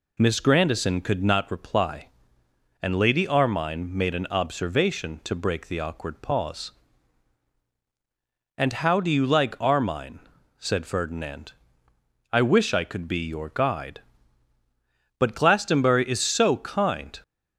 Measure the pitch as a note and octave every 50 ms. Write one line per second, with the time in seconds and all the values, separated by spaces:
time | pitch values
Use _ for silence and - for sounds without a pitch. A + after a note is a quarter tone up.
0 | _ _ _ - A2+ A#2 A2+ - - C#3 C3+ E3 F#3 D#3+ A#2+ - - G2 F2+ F2+
1 | - - G#2 F2+ F#2 G2+ G2+ G2 - - F#2+ F2 - - - G#2+ F#2 D#2+ D2 -
2 | - _ _ _ _ _ _ _ _ _ _ _ _ _ _ _ - F#2+ F#2 F#2
3 | G#2 A#2 B2+ E3+ F#3 - C#3+ C#3+ C#3 A#2+ G#2 E2+ D#2 D#2 D#2+ E2 F2+ F2 F#2 F#2
4 | F#2 F2+ E2+ F2+ F#2 - G2 F#2+ F2+ E2 - - F#2 F2 F2 C3+ F3+ G3+ - -
5 | - D#2+ D#2+ D#2 _ - G#2 F2 F2 F#2+ E2+ D#2+ - - F2+ E2 D#2 D#2+ E2+ -
6 | - E2+ D2+ _ - - D3 B2 E2+ D2+ - - - - _ _ _ _ _ _
7 | _ _ _ _ _ _ _ _ _ _ _ _ _ _ _ _ _ _ _ _
8 | _ _ _ _ _ _ _ _ _ _ _ - C3+ C3 A#2 - D3+ E3 F3 G3+
9 | F#3 F3 D3+ C#3 C3+ B2+ D3+ D#3 C#3 A#2 - - A#2 B2+ C#3+ C#3+ B2 F#2 D#2 C#2+
10 | C2+ C2+ - - - _ _ _ _ _ _ _ - - G#2 F2+ E2 - - F2+
11 | F2 D#2+ E2+ E2 D#2+ C#2+ C#2 D2+ E2 - - _ _ _ _ _ _ _ _ _
12 | _ _ _ _ _ _ - A#2+ B2 A#2+ E3+ A#3 G#3+ - - F#2 E2+ - - F#2+
13 | E2+ E2 F#2 E2+ E2 D#2+ D#2 D#2 D#2 D#2 _ - C3 C#3 G#2+ D2+ C#2 C#2 - -
14 | _ _ _ _ _ _ _ _ _ _ _ _ _ _ _ _ _ _ _ _
15 | _ _ _ _ C3 A#2 - - D3+ E3 G3 G3+ - - E3+ C#3+ B2+ B2+ B2 B2
16 | B2+ B2+ B2+ - - - - - A#3 G3 C3+ - - - - G3+ G3+ F3+ G2+ D2+
17 | C#2 - - - _ _ _ _ _ _ _